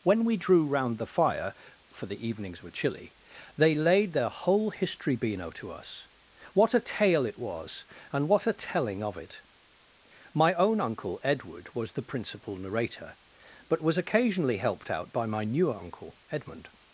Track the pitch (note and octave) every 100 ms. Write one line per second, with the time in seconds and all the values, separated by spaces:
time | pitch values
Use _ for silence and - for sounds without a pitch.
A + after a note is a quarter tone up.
0 | F3 A3 A3+ G#3+ - F3+ D3+ C#3 B2+ A2+
1 | A2+ - D3+ D2 F#2 - - - _ -
2 | G2+ G2+ A2+ G#2+ G2 F2 F2 - C#3 -
3 | - - - - - - D#3+ D3+ D#3+ F#3+
4 | G#3 D3+ A2+ - - G3+ G#3+ - F3+ -
5 | - B2 A#2 F#2+ E2+ - G2 C2 - -
6 | - - - - - F#3 A3+ B3 - -
7 | G#3 D#3+ A#2+ - A#2 E2 D#2+ - - -
8 | - C#3 D3+ G3 A#3 - - F3 A#2 F#2+
9 | G#2 F2 D#2+ - - _ _ _ _ _
10 | - - - D3+ D#3+ F3 G3+ A3 B2 A2
11 | G2 F2 C#3 C#3+ F2+ E2+ F#2 B2 A2 -
12 | - C3 G#2 G#2 - F#2+ F#2+ A2 A#2 -
13 | D#2 - - - - - - D#3+ D#3 E3
14 | - A3 B3 F#3 C3+ G#2 A2 F#2 - E2+
15 | F2+ B2 A2+ G#2+ G#2+ C3+ F3 G#2 F2 -
16 | E2 - _ D#3 - - - - -